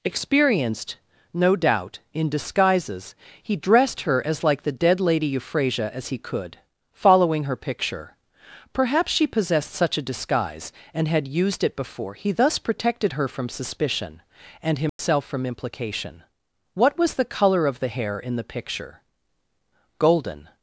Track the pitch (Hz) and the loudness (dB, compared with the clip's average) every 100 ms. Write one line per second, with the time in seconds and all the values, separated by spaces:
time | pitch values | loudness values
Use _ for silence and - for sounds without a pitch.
0 | - - - 277 294 190 120 110 - - | -6 -6 0 2 4 2 0 -4 -8 -16
1 | _ _ _ 170 180 190 156 107 90 - | _ _ _ 0 2 4 2 2 -2 -16
2 | _ 156 160 143 - - 190 185 - 92 | _ -4 -2 -4 -2 2 4 2 -2 -10
3 | - - - - - 196 185 226 269 - | -12 -20 -20 -18 -6 -4 4 6 6 -2
4 | 175 127 151 156 160 143 151 135 170 185 | 0 0 0 0 0 0 -2 2 2 4
5 | 180 160 151 135 - 160 135 120 107 131 | 2 0 0 -4 -2 -2 0 -2 -4 -6
6 | - 123 - 113 87 - _ _ _ _ | -8 -8 -6 -6 -8 -14 _ _ _ _
7 | 202 185 175 156 143 127 - 123 - 87 | 6 8 6 0 -2 -4 -6 -6 -6 -6
8 | 78 _ _ _ - - - - 247 294 | -12 _ _ _ -20 -20 -6 0 2 2
9 | 349 - 302 226 185 160 - - 170 - | 0 0 0 0 0 0 -2 -2 0 0
10 | 127 127 - 131 90 78 - - - 151 | -6 -8 -2 0 0 -8 -14 -16 -10 -4
11 | 156 160 135 151 196 190 156 - 131 - | 0 0 0 0 0 0 -2 -2 -10 -8
12 | 98 - 208 185 277 - - 214 233 233 | -8 -4 -4 2 2 2 -4 -2 -2 0
13 | 196 131 135 - 123 - 123 - 143 - | -2 0 -4 -4 -8 -6 -10 -4 -2 -2
14 | 85 78 _ _ - - 160 139 156 - | -8 -14 _ _ -20 -6 -2 0 -2 -4
15 | - 147 - 131 127 123 123 - 113 - | 0 0 -2 -6 -6 -6 -10 -8 -8 -6
16 | 87 82 _ _ _ _ _ 175 254 - | -10 -14 _ _ _ _ _ 2 2 2
17 | 339 - 240 - 196 190 151 127 123 120 | 0 0 -4 2 4 4 0 0 -6 -4
18 | 107 101 123 120 - 123 - - 69 - | -4 -4 -4 -6 -4 -10 -8 -10 -10 -16
19 | _ _ _ _ _ _ _ _ _ _ | _ _ _ _ _ _ _ _ _ _
20 | 151 170 110 73 78 _ | 4 4 0 -10 -16 _